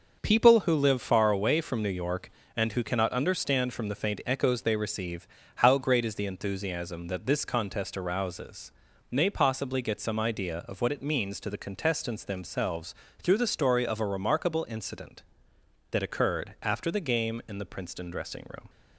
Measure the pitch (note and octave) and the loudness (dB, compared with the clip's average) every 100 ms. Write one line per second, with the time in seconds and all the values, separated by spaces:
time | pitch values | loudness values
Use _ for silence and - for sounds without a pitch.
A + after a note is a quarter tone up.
0 | _ _ - G#3+ A#3 A3+ - D#3 C#3 C3 | _ _ 2 8 10 10 6 4 4 4
1 | - A#2 G#2+ G2+ G#2+ D#3 - A#2 G#2+ F2+ | 4 6 6 4 2 0 0 -2 0 0
2 | F2 F2+ - - - - A2+ B2 A2+ A#2 | -2 -2 -6 -20 -10 -2 0 0 0 2
3 | A2+ B2 D#3 F#3 - C3+ B2+ - G#2+ G2+ | 2 2 -2 -2 0 0 0 -4 -4 -2
4 | G#2+ G#2 - C3 C3 A#2+ A#2 G#2+ G#2 - | -2 -2 -4 2 2 2 0 0 -2 -4
5 | F2+ E2+ - - - - B2 C#3 C3 B2 | -6 -6 -10 -20 -20 4 4 6 2 2
6 | A#2 G#2 G2+ F#2 G2+ G2 G2 F2 F2 E2+ | 2 -4 -4 -4 -4 -2 -4 -4 -6 -6
7 | E2+ F2+ A2 C#3+ - A#2+ G2+ G#2 F#2+ F#2+ | -4 -4 0 -2 0 -2 -2 -4 -6 -6
8 | F2+ F2+ F#2+ E2+ B1 - - - _ _ | -4 -2 -4 -6 -12 -14 -18 -20 _ _
9 | _ B2+ F#3 - C#3 C3 C3 C3 A#2+ G#2 | _ 0 0 2 2 2 -2 -2 -2 -4
10 | - A2 A2+ G#2+ F#2 E2 - F#2 B2 C#3+ | -2 0 -2 -2 -4 -4 -8 -4 -2 -2
11 | D3 D3 G2 G2 G#2 G2+ - F#2+ D#3+ D#3+ | -2 -2 -4 -6 -6 -6 -8 -2 -2 0
12 | - A2 - F#2+ F2 - G#2 E2+ E2 - | -4 -6 -6 -6 -6 -4 -2 -4 -8 -16
13 | - - - G#3+ A#3+ - C3+ B2 B2 G#2+ | -20 -6 0 2 2 0 2 2 0 0
14 | G#2 G2 G#2 D#3 F3 D#3+ - A2 - - | 0 0 0 0 0 -4 -4 -8 -8 -12
15 | - - - _ - _ _ _ _ G#2 | -14 -18 -20 _ -20 _ _ _ _ -2
16 | F#2+ - A2+ E2+ G2+ - A2 G#2+ E3 G3 | -2 2 2 2 -4 -6 -2 -2 -2 -4
17 | D3 A#2 A2+ A#2 - G2 G2+ - F2+ - | -2 0 0 -4 -8 -8 -6 -8 -10 -8
18 | F2 E2+ D#2 - - - - _ _ | -6 -6 -8 -10 -12 -14 -16 _ _